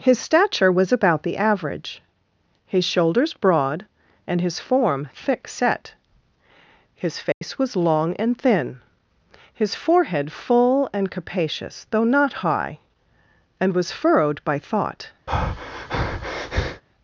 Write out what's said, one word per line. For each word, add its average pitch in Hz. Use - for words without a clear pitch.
His 254
stature 311
was 185
about 185
the -
average, 185
his 185
shoulders 180
broad 165
and 175
his 175
form 156
thick -
set. -
His -
face -
was 262
long 165
and 233
thin, 139
his 208
forehead 190
full 247
and 196
capacious, -
though 220
not 269
high, 131
and 190
was 180
furrowed 165
by 147
thought. -